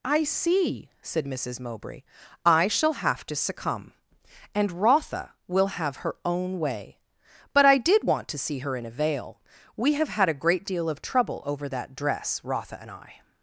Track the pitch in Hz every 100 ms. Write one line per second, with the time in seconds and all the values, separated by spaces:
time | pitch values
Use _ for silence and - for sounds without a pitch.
0 | 254 302 302 - 339 370 302 123 - _
1 | - 160 139 131 123 123 123 110 113 117
2 | _ - - - 175 160 196 - 311 233
3 | 175 127 - 147 - - 175 113 - _
4 | _ _ _ - - 208 208 170 214 294
5 | - 98 67 _ - 185 196 180 156 135
6 | 170 - 175 175 185 185 151 110 113 -
7 | _ _ _ - - 285 277 277 269 427
8 | 233 131 - 143 - 139 139 127 117 120
9 | 156 139 87 - _ - - - 262 285
10 | 302 202 185 143 165 180 - 180 165 143
11 | - 254 196 110 143 143 143 131 - 131
12 | 143 110 - - 123 127 107 - 110 98
13 | - - _ _